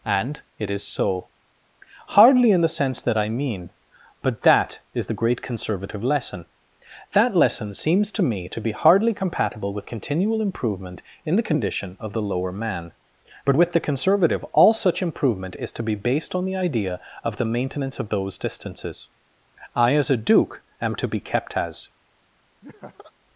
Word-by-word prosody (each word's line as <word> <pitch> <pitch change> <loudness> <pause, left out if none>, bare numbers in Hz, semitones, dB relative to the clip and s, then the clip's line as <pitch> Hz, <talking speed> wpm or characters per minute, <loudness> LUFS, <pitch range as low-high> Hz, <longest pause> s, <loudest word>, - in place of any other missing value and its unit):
"And 110 +8 -1 0.2
it 105 -2 -4
is 100 0 -2
so." 90 -2 -1 0.8
"Hardly 245 +3 +7
in 185 -4 +5
the 165 -1 +2
sense 135 -5 -1
that 120 -3 +1
I 105 0 +1
mean. 110 -8 -4 0.5
But - - -1
that - - +4 0.2
is - - -1
the - - -3
great 120 +2 0
Conservative 105 -4 -4
lesson. 125 - -1 0.6
That - - +3
lesson 105 -1 +2
seems 195 - +2
to 210 - +1
me 100 - -2
to 115 - -6
be 110 - -1
hardly 190 - +5
compatible 110 - -3
with 105 - -6
continual 175 - -1
improvement 100 - -4 0.2
in 160 +2 0
the 225 - +3
condition 100 - -2
of 110 -2 -7
the 110 - -1
lower 95 -3 -2
man. 95 -5 -5 0.5
But 140 -1 +3
with 175 +3 +4
the 170 - +3
Conservative 170 +6 +1
all 220 - +8
such 180 -5 +1
improvement 115 - -1
is - - -5
to 115 - -4
be 110 -1 -1
based 125 - -1
on 180 0 -1
the 190 0 -3
idea 115 - -2 0.2
of - - -3
the - - -1
maintenance 135 +4 -3
of 105 - -4
those 95 -2 -2
distances. - - -5 0.7
I 120 +3 +4
as 145 -1 +3
a 135 - +4
Duke 110 - +2 0.2
am - - -2
to - - -2
be - - -4
kept - - -3
as - - -1
120 Hz, 170 wpm, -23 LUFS, 100-170 Hz, 0.8 s, all